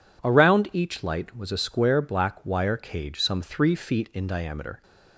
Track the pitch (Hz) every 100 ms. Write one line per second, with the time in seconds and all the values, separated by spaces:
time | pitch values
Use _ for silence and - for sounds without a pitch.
0 | _ _ 123 127 160 202 202 175 175 -
1 | 90 82 - 120 98 95 - - 120 139
2 | 147 95 92 - - 92 98 113 - 87
3 | 76 - - 95 - - 151 175 - 120
4 | 110 92 92 90 82 76 64 - _ _
5 | _